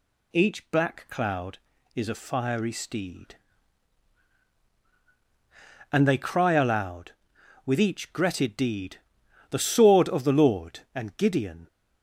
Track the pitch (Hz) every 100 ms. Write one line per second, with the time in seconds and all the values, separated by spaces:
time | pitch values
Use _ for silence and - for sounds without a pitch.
0 | _ _ _ 170 202 - _ 160 165 -
1 | - - 110 92 92 - _ _ _ -
2 | 110 110 - 135 120 117 113 110 - 113
3 | 95 87 92 - _ _ _ _ _ _
4 | _ _ _ _ _ _ _ _ _ _
5 | _ _ _ _ _ - - - - 139
6 | 139 131 - 175 180 160 127 110 95 87
7 | 85 _ _ _ _ - - 135 208 -
8 | - - 175 - 135 - 127 104 92 -
9 | _ _ _ _ _ 135 - - 214 196
10 | 160 147 131 139 147 95 85 - _ 131
11 | 107 - 208 175 101 82 82 _ _ _